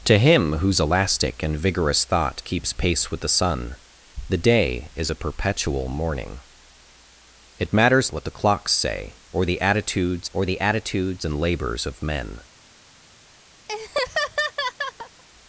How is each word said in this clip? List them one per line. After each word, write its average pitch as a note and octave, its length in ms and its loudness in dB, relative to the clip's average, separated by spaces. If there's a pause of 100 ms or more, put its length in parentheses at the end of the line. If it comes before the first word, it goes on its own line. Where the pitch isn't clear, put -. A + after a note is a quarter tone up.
To G#2+ 120 6
him A2+ 360 6
whose F#2 260 2
elastic E2+ 640 0
and D#2 140 -2
vigorous D#2+ 480 2
thought D#2+ 380 -2
keeps - 300 -4
pace - 380 0
with E2 100 -6
the D#2+ 80 -2
sun, B1+ 460 0 (540)
the F#2+ 80 0
day E2 580 2
is D#2+ 160 -2
a D2+ 60 -2
perpetual C#2+ 720 -4
morning. C2 520 -6 (1160)
It - 160 -4
matters B2 380 4
what D#2 140 -8
the - 60 -6
clocks - 420 0
say G1+ 440 -4 (140)
or F2+ 140 0
the F2 160 0
attitudes F#2 720 0
or F#2 140 0
the F#2 160 -2
attitudes F#2+ 640 -2
and D2+ 140 -2
labors D2+ 480 -2
of C#2 160 -8
men. B1+ 380 -6 (3000)